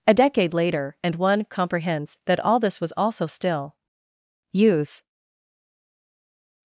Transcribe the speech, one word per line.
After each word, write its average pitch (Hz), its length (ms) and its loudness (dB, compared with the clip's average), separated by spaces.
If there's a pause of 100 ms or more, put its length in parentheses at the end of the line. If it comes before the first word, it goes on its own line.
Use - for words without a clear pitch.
A 214 60 6
decade 214 420 2
later, 170 500 -2
and 170 120 -2
one 196 300 0
comprehends 170 800 -4
that 180 140 2
all 220 200 0
this 214 200 -2
was 165 160 -6
also 202 320 -2
still 147 480 -6 (760)
youth! 185 520 2 (1700)